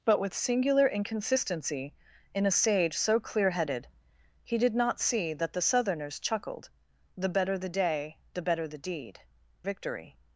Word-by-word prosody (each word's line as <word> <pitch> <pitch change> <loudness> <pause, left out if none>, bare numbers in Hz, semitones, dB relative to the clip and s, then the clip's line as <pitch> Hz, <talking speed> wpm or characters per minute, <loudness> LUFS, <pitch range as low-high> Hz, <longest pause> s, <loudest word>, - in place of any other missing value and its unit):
But 215 -2 +5
with 195 -1 -3
singular 275 +3 +4
inconsistency 205 - -2 0.4
in 200 0 +2
a - - +3
sage 185 -6 +4
so 220 +1 +4
clear 205 -3 +1
headed, 145 - -2 0.5
he 235 - -2
did 245 0 +3
not 240 +1 +1
see 175 -10 +1
that 165 +2 -3
the 180 - -2
Southerners 175 - +1
chuckled, 220 -2 -4 0.4
"The 190 +1 -1
better 195 +1 +1
the 185 0 -5
day, 160 -5 -1 0.2
the 180 - -4
better 165 -2 0
the 150 0 -12
deed," 155 -6 -8 0.4
victory. 200 - -6
190 Hz, 155 wpm, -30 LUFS, 165-220 Hz, 0.5 s, But